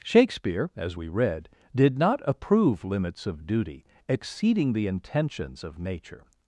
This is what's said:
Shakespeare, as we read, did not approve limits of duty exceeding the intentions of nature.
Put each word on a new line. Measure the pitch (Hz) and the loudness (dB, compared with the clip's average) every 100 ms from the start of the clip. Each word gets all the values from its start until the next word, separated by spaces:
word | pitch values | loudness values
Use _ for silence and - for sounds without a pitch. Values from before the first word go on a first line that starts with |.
Shakespeare, | - 233 254 - - 87 160 | 6 6 6 0 -4 -2 -4
as | - 87 | -4 -6
we | 85 82 | -6 -6
read, | 92 120 80 78 _ _ | 0 0 -2 -10 _ _
did | 123 139 131 | 4 4 4
not | 175 277 | 0 0
approve | - 131 - 208 185 95 | -2 -4 2 4 4 0
limits | 95 98 90 - 107 | -4 -2 -4 -6 -8
of | 78 | -8
duty | 78 113 90 67 _ _ - | -4 -2 -2 -10 _ _ -4
exceeding | 131 - - 214 214 139 | -4 -4 -2 0 2 2
the | 110 101 | 0 0
intentions | 95 - 147 156 - 71 65 | -2 -2 -2 -2 -4 -10 -10
of | 85 80 | -12 -8
nature. | 90 87 - - _ _ | -8 -8 -12 -20 _ _